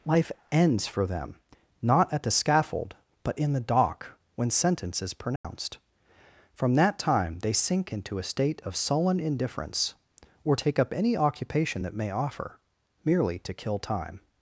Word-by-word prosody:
Life 160 +1 +2 0.2
ends 150 - +4
for 100 - -1
them, 85 -7 -7 0.5
not 120 +3 +4
at 150 -2 -2
the 115 - -1
scaffold, 150 +7 +3 0.3
but - - -4
in 150 -1 0
the 135 - 0
dock, 120 - +1 0.2
when 120 0 -1
sentence 140 - +3
is 95 -1 -4
pronounced. - - -7 0.8
From 130 -1 +1
that 170 +9 +4
time 95 - 0
they 110 +3 -2
sink 180 -1 +3
into 100 -1 -6
a 95 - -5
state 140 +9 -1
of 100 -2 -7
sullen 170 - +3
indifference, 135 -7 -1 0.5
or 145 -2 +3
take 140 +2 0
up 130 - +1
any 230 +5 +1
occupation 150 - -1
that 90 +3 -7
may 105 -2 -4
offer, 130 +6 -5 0.4
merely 155 - +1
to 95 - -9
kill 105 +1 -5
time. - - -6
135 Hz, 160 wpm, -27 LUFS, 100-155 Hz, 0.8 s, ends